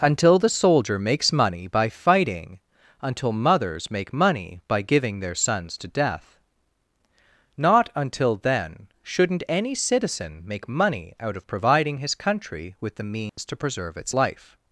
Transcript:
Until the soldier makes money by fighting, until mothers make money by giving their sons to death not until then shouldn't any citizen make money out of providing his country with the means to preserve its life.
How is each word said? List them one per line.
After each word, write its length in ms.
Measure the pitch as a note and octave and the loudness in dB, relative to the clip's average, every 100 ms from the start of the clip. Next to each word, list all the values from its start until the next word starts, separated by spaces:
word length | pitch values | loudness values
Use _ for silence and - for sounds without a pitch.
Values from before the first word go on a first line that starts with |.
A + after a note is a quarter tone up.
Until 380 | D3 D3 E3 F#3 | 2 6 6 6
the 100 | A3 | 4
soldier 500 | - F#3+ D#3 G#2+ G2+ | 4 6 6 4 -2
makes 320 | G#2 C#3+ - | 0 0 2
money 360 | D3+ G#2+ E2+ F2+ | 2 0 0 -2
by 200 | A2 A2+ | 0 0
fighting, 720 | - - F#3+ D3+ F2+ F2 F#2 _ _ _ _ | 0 2 4 2 -4 -10 -20 _ _ _ _
until 300 | C3+ B2 B2 | -8 -2 -2
mothers 580 | A2 C3 F3+ G2 D#2+ - | 0 2 2 0 -6 -6
make 220 | G#2 G2 | -8 -6
money 480 | C3+ G3 C3+ F2 F2+ - | 0 2 0 -6 -16 -2
by 140 | G#2+ | -2
giving 380 | G#2 D3 B2 G2 | 2 2 2 -4
their 160 | F#2 | -6
sons 420 | F2 - G#2 E2+ - | -2 -2 -2 -6 -12
to 100 | E2 | -8
death 440 | - C#3+ D#2 _ _ _ _ _ _ _ _ _ _ _ _ _ - | -2 -2 -2 _ _ _ _ _ _ _ _ _ _ _ _ _ -2
not 300 | D#3+ A3+ A#3 | 4 4 2
until 440 | C#3 C#3 - C3 G2+ | -4 -4 0 0 0
then 500 | B2+ B2+ D#2+ D#2+ G#2 _ | 0 -2 -4 -12 -20 _
shouldn't 420 | - - F3+ F3+ - | -6 0 2 2 -2
any 260 | E3+ A#3+ | -2 -2
citizen 680 | C4+ - B3 - - D#2+ D#2 F2 | -4 0 0 0 -6 -10 -12 -10
make 200 | G#2 - | -10 -6
money 460 | C#3 G3+ A2 E2 - | 0 0 0 -10 -8
out 160 | A2+ F#2+ | -6 -6
of 100 | - | -8
providing 520 | G2+ A#2+ D3 D3+ C#3+ | 0 4 4 2 -4
his 160 | C#3+ | -6
country 600 | - G3+ G#3 - D#2+ F2 - | -4 -2 -2 -6 -10 -12 -8
with 160 | A2 - | -8 -6
the 80 | |
means 400 | G#2 A2 G#2+ - | -8 -6 -8 -10
to 120 | - C3+ | -12 -6
preserve 420 | C#3+ A2+ F2 E2 | -6 -6 -8 -8
its 160 | - | -4
life. 460 | B2+ A#2 - - _ _ | 0 0 -2 -20 _ _